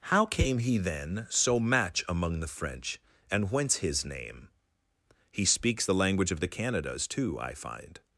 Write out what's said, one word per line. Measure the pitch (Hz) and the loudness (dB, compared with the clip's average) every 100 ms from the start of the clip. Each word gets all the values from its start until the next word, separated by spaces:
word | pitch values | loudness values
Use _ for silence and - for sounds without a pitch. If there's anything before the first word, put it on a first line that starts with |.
"How | - 190 | 4 4
came | 220 - 139 123 | 4 2 2 2
he | 120 113 | 2 2
then | 90 76 73 101 117 | 0 -4 -4 -6 -2
so | - - 120 | 0 4 4
match | 113 127 95 - - | 4 2 2 -4 -2
among | 87 85 82 | 0 0 -2
the | 80 | -6
French, | - 78 62 - - _ _ _ | -6 -8 -6 -8 -10 _ _ _
and | 101 95 | -2 0
whence | 135 139 - | 0 0 0
his | 85 71 | 0 -2
name? | 71 67 57 60 - _ _ _ _ _ _ _ _ | -4 -10 -12 -14 -20 _ _ _ _ _ _ _ _
He | - | 0
speaks | 95 - 120 113 | 2 4 2 0
the | - | 2
language | 95 95 95 92 | 4 4 4 2
of | 85 | 0
the | 87 | -2
Canadas, | - 117 104 69 64 - | -2 -2 -2 -4 -6 -4
too, | - 120 64 | -2 -2 -2
I | 62 | -8
find." | 67 60 57 - - _ | -10 -12 -12 -16 -20 _